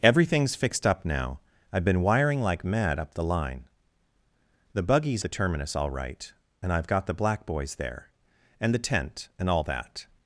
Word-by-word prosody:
Everything's 150 +2 +7
fixed - - +1
up 95 - +2
now 65 -4 -3 0.3
I've 95 -2 0
been 95 -2 +4
wiring 135 +8 +4
like 90 -7 0
mad 90 -5 +1
up 75 -3 -7
the 85 - -3
line... 75 -8 -2 1.1
The - - -1
buggy's 135 - +3
the - - -3
Terminus 80 -7 -2
all 75 0 -1
right, 65 -1 -8 0.3
and 90 - -2
I've 85 -1 0
got 95 +1 +1
the - - -2
black 105 0 -1
boys 75 -4 -4
there, - - -8 0.5
and 115 +1 +2
the 120 - +3
tent 120 - -2
and 90 0 +1
all 85 -3 +3
that. - - -6
90 Hz, 180 wpm, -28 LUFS, 75-110 Hz, 1.1 s, Everything's